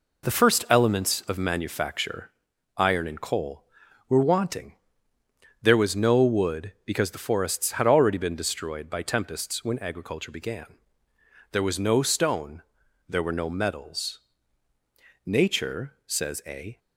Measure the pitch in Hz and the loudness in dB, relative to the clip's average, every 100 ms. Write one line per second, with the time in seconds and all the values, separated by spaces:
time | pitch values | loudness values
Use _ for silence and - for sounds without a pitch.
0 | _ _ - - 240 - - 120 120 98 | _ _ -4 4 4 4 4 6 6 2
1 | 95 - - 92 95 87 82 - 78 - | 0 -4 -4 -2 0 0 -4 -4 -6 -4
2 | - - - _ _ _ _ - 95 90 | -8 -10 -14 _ _ _ _ 0 2 2
3 | 82 78 - 110 71 71 _ _ _ _ | -2 -8 -4 -4 -4 -10 _ _ _ _
4 | _ 131 135 185 185 - - _ _ _ | _ 2 4 2 0 -6 -12 _ _ _
5 | _ _ _ _ - _ 110 117 101 98 | _ _ _ _ -20 _ 4 6 4 2
6 | 113 120 127 110 90 80 92 _ - 107 | 4 6 4 4 0 -2 -10 _ -6 -2
7 | 98 - - 104 90 - - - 117 151 | -2 -4 -2 -2 0 -2 -4 0 4 6
8 | 120 98 90 82 80 - 80 78 78 87 | 6 2 -4 -4 -6 -6 -8 -10 -8 -8
9 | - 117 95 - - - 117 117 90 85 | -4 -4 -4 -10 -8 -6 -6 -6 -6 -10
10 | 82 80 - 82 110 107 73 _ _ _ | -12 -12 -12 -10 -10 -10 -14 _ _ _
11 | _ _ _ - _ 101 98 90 101 117 | _ _ _ -20 _ -2 0 0 2 2
12 | 139 - 160 98 73 78 _ _ _ _ | 2 0 0 0 -6 -16 _ _ _ _
13 | - 90 82 85 82 90 104 76 73 82 | -6 -4 -2 -2 -4 -2 -4 -4 -12 -10
14 | - - _ _ _ _ _ _ _ _ | -10 -12 _ _ _ _ _ _ _ _
15 | _ _ - 104 190 - 67 71 139 _ | _ _ -2 2 2 0 -6 -8 -10 _
16 | _ - 73 73 - 69 87 120 _ | _ -6 -4 -8 -12 -12 -12 -16 _